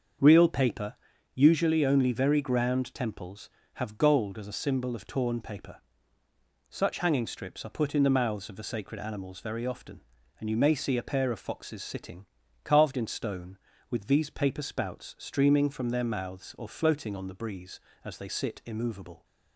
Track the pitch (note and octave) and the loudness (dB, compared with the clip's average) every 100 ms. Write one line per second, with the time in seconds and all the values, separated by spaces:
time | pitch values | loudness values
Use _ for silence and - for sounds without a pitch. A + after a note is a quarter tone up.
0 | _ _ C#3 E3 E3+ - C3 - G#2 - | _ _ 8 10 6 4 0 0 -8 -8
1 | _ _ _ - D3 D#3+ E3 D#3+ C3+ C#3 | _ _ _ 6 6 6 2 2 4 4
2 | B2+ A#2+ C#3 D3 C#3+ B2 B2 B2+ B2+ - | 4 2 2 2 2 0 2 0 -2 -4
3 | A#2+ - F#2 G2+ - _ _ - A2+ G#2+ | -6 -4 -12 -12 -18 _ _ -8 -8 2
4 | D3+ C#3+ G2+ G2 G#2 - D3 C3+ B2+ A#2 | 4 4 0 -8 -8 -6 -2 -2 -2 -6
5 | - C#3 B2 A#2+ - G#2 - - _ _ | -4 -2 -2 -2 -6 -10 -12 -18 _ _
6 | _ _ _ _ _ _ _ - G#3 - | _ _ _ _ _ _ _ -2 -2 0
7 | F3 C#3 A2+ - G2 - A2 - C#3+ D3 | 0 0 -2 -8 -10 -10 -12 -4 0 4
8 | C#3 C3+ A#2+ G#2 - G2 A2 A2 - G#2 | 4 4 2 -2 -8 -12 -8 -8 -6 -8
9 | G#2+ G#2 F#2 F#2 A2 A2+ B2 B2 - E2+ | -6 -6 -8 -10 -8 -4 -4 -6 -12 -18
10 | _ _ _ _ A2 A2 C#3+ D3+ - B2 | _ _ _ _ -2 2 4 2 0 -2
11 | - C#3 C3 A2 - - - G#2 - C3 | 0 -2 0 -2 -6 -8 -8 -12 -10 -10
12 | - F2+ - _ _ _ - D3+ D3+ C3 | -10 -16 -18 _ _ _ 4 6 6 2
13 | A2+ - G#2+ F#2 F2+ F#2 _ _ _ A#2+ | -4 -4 -4 -4 -8 -14 _ _ _ -6
14 | G2+ C#3+ D3 - C#3+ C#3 - - G2 F2 | 2 2 2 0 -2 0 -6 -4 -4 -6
15 | - - - - C#3+ C#3+ C#3+ - A#2+ B2 | -14 -14 -6 2 4 4 2 -2 -2 -2
16 | A#2+ G2+ F#2 F#2 - - A2 - D#3+ D3 | -2 -2 -4 -10 -14 -12 -12 0 0 2
17 | A2+ G2 F#2+ F2+ A2+ F#2+ F2+ - _ _ | -4 -6 -6 -6 -6 -8 -12 -18 _ _
18 | G#2+ - G2 - B2 - - A2 A#2 G2 | -12 -10 -8 -4 -4 -6 -8 -4 -4 -4
19 | F2 E2 _ _ _ | -12 -16 _ _ _